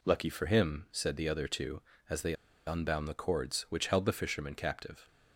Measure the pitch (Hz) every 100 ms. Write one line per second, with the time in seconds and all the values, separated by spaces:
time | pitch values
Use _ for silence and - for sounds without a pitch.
0 | 92 85 82 - 78 110 82 76 - -
1 | 82 73 78 76 67 - 67 - _ -
2 | - 80 85 80 _ _ - 85 80 76
3 | 76 76 - 80 65 - - 80 - 95
4 | 95 - 85 - 71 73 80 - - -
5 | - _ _